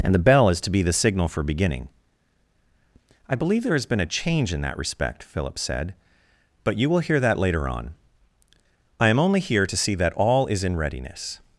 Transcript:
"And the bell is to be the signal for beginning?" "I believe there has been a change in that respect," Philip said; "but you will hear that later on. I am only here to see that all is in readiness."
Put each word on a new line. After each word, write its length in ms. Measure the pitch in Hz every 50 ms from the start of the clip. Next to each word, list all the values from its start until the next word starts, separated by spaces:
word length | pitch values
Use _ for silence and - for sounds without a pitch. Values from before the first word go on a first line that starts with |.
| -
"And 120 | 98 95
the 40 | 92
bell 300 | 82 131 135 143 120 95
is 100 | 87 -
to 80 | - 101
be 120 | 90 101
the 120 | 87 87 85
signal 340 | - - 113 95 95 87
for 160 | 80 - - 73
beginning?" 440 | 73 76 78 98 87 69 62 64 - _ _ _ _ _ _ _ _ _ _ _ _ _ _ _ _ _ _ _ _ _ - _ _ _ _ _ -
"I 60 | 135
believe 280 | 120 156 170 214 233 233
there 120 | 254 170
has 100 | 143 127
been 160 | - 120 104
a 60 | 87
change 440 | 85 - - - 175 165 160 131 87
in 100 | 87 73
that 160 | 71 69 -
respect," 440 | - 73 - - - 71 58 57 _
Philip 380 | - - - 87 69 65 - -
said; 340 | - - 67 64 78 90 - _ _ _ _ _ _ _ _ _ _ _ _ _ _
"but 120 | 113 101
you 140 | 104 123 147
will 160 | 175 175 160
hear 140 | - 160 139
that 180 | 123 117 104
later 320 | - 95 92 82 80 71 65
on. 240 | 62 60 57 65 82 _ _ _ _ _ _ _ _ _ _ _ _ _ _ _ _ _ _ _ _ _
I 100 | 117 110
am 100 | 113 131
only 200 | 160 190 196 196
here 280 | 180 - 113 104 98
to 100 | - -
see 180 | 92 - - 101
that 180 | 85 90 82 -
all 320 | - 101 113 127 135 135
is 180 | - 104 92 98
in 140 | 92 90 82
readiness." 640 | 78 69 65 64 65 67 - - - - - - - _ _